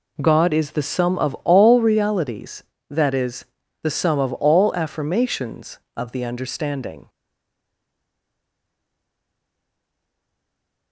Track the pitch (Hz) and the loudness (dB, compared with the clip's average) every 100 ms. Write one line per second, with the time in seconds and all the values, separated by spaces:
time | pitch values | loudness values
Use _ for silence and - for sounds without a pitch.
0 | _ - 151 156 170 156 147 - 135 - | _ -2 2 4 4 2 0 -4 -4 -2
1 | 180 185 147 131 - 185 220 247 226 214 | 0 0 -2 -2 4 6 8 6 4 2
2 | 208 208 135 107 - - _ _ _ 143 | 0 -2 -4 -6 -12 -18 _ _ _ 0
3 | 147 131 127 120 - _ _ _ 156 - | 0 0 -2 -6 -18 _ _ _ -6 -2
4 | 175 147 131 131 151 165 208 - 156 - | 0 0 -2 0 4 4 2 0 -4 -4
5 | 147 190 247 - 120 113 - - _ - | -2 0 -2 -4 -8 -8 -16 -20 _ -10
6 | 123 127 120 120 127 - 147 143 107 78 | -6 -4 -4 -6 -8 -6 -4 -4 -8 -12
7 | - _ _ _ _ _ _ _ _ _ | -20 _ _ _ _ _ _ _ _ _
8 | _ _ _ _ _ _ _ _ _ _ | _ _ _ _ _ _ _ _ _ _
9 | _ _ _ _ _ _ _ _ _ _ | _ _ _ _ _ _ _ _ _ _
10 | _ _ _ _ _ _ _ _ _ | _ _ _ _ _ _ _ _ _